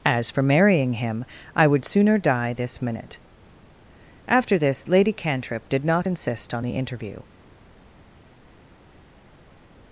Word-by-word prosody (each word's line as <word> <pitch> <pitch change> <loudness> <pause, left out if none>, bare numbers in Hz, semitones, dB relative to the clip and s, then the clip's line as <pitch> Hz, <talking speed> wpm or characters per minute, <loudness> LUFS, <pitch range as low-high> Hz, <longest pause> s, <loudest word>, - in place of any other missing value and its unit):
As 120 -1 +3
for 140 - -1
marrying 140 -1 +4
him, 115 0 -6 0.3
I 160 -2 +6
would 145 -3 +1
sooner 210 +2 +4
die 125 - 0
this 125 +1 -4
minute." 115 -3 -8 1.1
After 240 -5 +3
this 140 -5 -1
Lady 195 +5 +3
Cantrip 130 - -6
did 135 +1 -2
not 170 +3 0
insist 170 - -2
on 120 0 -5
the 125 - -6
interview. 120 -5 -8
135 Hz, 120 wpm, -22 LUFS, 120-175 Hz, 1.1 s, I